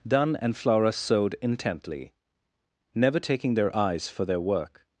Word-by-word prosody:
Dunn 145 +3 +3
and 115 0 -2
Flora 110 -2 +3
sewed 105 -2 +1
intently, 120 -1 -4 0.8
never 130 +8 +4
taking 130 -5 -1
their 105 -2 +1
eyes 95 -6 0
for 95 - -4
their 90 -2 -1
work. 100 +3 -3
110 Hz, 145 wpm, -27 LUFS, 100-130 Hz, 0.8 s, never